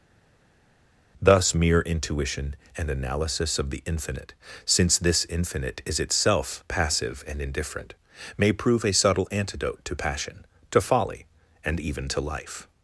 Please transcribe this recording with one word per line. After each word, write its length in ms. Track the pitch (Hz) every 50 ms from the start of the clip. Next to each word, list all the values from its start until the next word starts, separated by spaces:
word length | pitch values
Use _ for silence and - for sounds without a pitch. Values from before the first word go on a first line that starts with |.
| _ _ _ _ _ _ _ _ _ _ _ _ _ _ _ _ _ _ _ _ _ _ _ -
Thus 340 | - 95 98 95 90 - -
mere 260 | 85 85 82 82 85
intuition 760 | - 85 85 80 - - 78 73 69 - - - 69 71 69 - _ - -
and 140 | - 78 73
analysis 680 | 67 65 65 64 67 73 80 78 - - 82 80 -
of 120 | - 73 67
the 120 | 65 - _
infinite, 480 | - 82 80 - - 65 67 - - - _ - - - - -
since 340 | - - - 90 85 -
this 280 | - 87 87 85 - -
infinite 560 | - 85 85 87 - - 76 65 62 - - -
is 140 | - 78 78
itself 640 | 73 67 - - - 110 101 76 69 - - - _ -
passive 560 | - 92 82 80 - - - 58 60 - -
and 160 | - 71 71
indifferent, 520 | 71 69 69 76 76 - - - - - - _ _ _ - - - - - -
may 140 | 104 107
prove 320 | 101 - - 127 120 113 -
a 100 | 104 92
subtle 340 | - - 101 90 90 90 -
antidote 520 | 98 104 101 98 - 71 - 64 - - _
to 120 | - -
passion, 500 | - - 78 69 - - - - - - _ _ _ - _
to 100 | - 117
folly, 460 | - - 131 120 101 - - - - _ _ _ _ _ _ _ -
and 160 | 76 80 82
even 280 | 76 82 67 64 67 67
to 120 | - 71
life. 500 | 69 76 76 64 - - - - - _ _ _